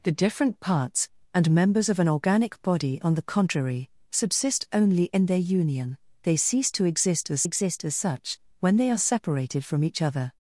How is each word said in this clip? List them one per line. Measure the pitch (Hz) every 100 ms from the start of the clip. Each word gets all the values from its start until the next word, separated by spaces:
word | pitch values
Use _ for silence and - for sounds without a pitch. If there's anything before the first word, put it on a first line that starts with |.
The | 185
different | 151 196 - 277 -
parts | - 165 127 - - - -
and | 180 160
members | 160 190 208 208
of | 185
an | 165
organic | 151 190 208 233 -
body | - 175 143 131
on | 170
the | 160
contrary | - 202 180 156 131 127 131 - -
subsist | - 202 - 269 - -
only | 208 208 175 175
in | 196 185
their | 180
union: | 175 190 160 135 127 135 - -
they | - 160
cease | - 254 262
to | -
exist | 180 160 185 165 -
as | 143
exist | 170 - 190 -
as | 160 -
such, | 190 135 - - - _
when | 180 214
they | 254
are | 226
separated | - 233 - 139 131 143
from | - 151
each | 156 -
other. | 156 135 127 _ _